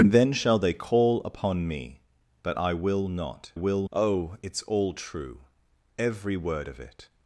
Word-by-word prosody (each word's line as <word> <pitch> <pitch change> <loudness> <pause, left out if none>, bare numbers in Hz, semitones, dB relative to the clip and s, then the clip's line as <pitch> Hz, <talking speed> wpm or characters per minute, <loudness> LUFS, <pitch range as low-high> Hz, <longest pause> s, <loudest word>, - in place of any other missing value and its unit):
Then 120 +6 +8
shall 120 -3 +4
they 95 -5 +2
call 120 +6 +4
upon 90 -4 -2
me, 65 -7 -8 0.4
but - - -2
I 90 0 +1
will 95 +3 0
not 90 -3 -7
will.' 95 +3 0
Oh 100 -3 +1
it's 95 - -5
all 100 -3 0
true, - - -10 0.6
every 100 -4 -1
word 80 -4 -4
of 70 -2 -12
it!" - - -17
95 Hz, 155 wpm, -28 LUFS, 85-105 Hz, 0.6 s, Then